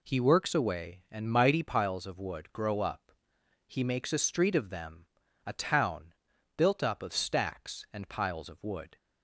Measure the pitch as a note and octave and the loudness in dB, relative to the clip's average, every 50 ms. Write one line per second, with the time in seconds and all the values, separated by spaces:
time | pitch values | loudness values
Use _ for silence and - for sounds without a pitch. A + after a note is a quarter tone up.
0 | _ - C3+ B2+ B2 B2+ D#3+ F3+ - - - E3 B2 G#2 F2+ F2 E2+ E2+ F2 F2+ | _ 0 0 4 6 6 6 6 4 2 0 0 0 0 -2 -2 -6 -10 -14 -18
1 | _ _ - G#2+ A2 A2+ A2+ A#2+ B2 C3+ D3 E3 D#3+ - - A#2 G#2 G2 F#2+ F#2 | _ _ -8 -6 -2 2 4 6 6 6 6 2 -2 0 0 0 2 2 -2 -4
2 | - G2 F2+ F2+ G2 F#2 F2 D#2+ F2 - _ - A2 G#2+ G#2 G#2 G2 E2+ - - | -8 -10 -10 -8 -6 -6 -6 -8 -10 -12 _ -2 -2 0 0 0 0 -2 -4 -6
3 | _ _ _ _ _ _ _ _ _ _ _ _ _ _ - C3 B2 B2 B2 B2+ | _ _ _ _ _ _ _ _ _ _ _ _ _ _ -4 -2 -2 0 -2 -4
4 | - - - D3 - - - - F3 G3+ G3 D#3 G#2+ F#2 F#2 E2+ E2 D#2+ D#2+ E2 | -2 -2 -2 0 0 0 2 2 2 4 2 0 -2 -2 -8 -8 -8 -10 -12 -18
5 | E2 _ _ _ _ _ _ _ _ G2+ - - - - D3+ D3 B2 F#2+ E2 D#2+ | -20 _ _ _ _ _ _ _ _ -10 -8 -8 -2 0 2 2 2 0 -2 -8
6 | D#2+ E2+ _ _ _ _ _ _ _ _ _ - D#3+ F#3+ G3+ - - A#2 G#2 - | -14 -20 _ _ _ _ _ _ _ _ _ 4 4 4 4 2 0 -2 -2 -2
7 | F#2 F2 - - - - - C#3 G#2+ E2 - - _ - - - - _ - G#2 | -6 -6 -4 -4 -4 0 0 0 0 0 -4 -10 _ -14 -14 -14 -14 _ -10 -10
8 | F#2+ _ - - G2+ F#2 F2 D#2+ D2 - E2 _ - G#2+ G2 E2 D2+ - - _ | -10 _ -4 -2 -2 -2 -2 -6 -8 -12 -14 _ -6 -6 -6 -6 -8 -12 -18 _
9 | _ _ _ _ | _ _ _ _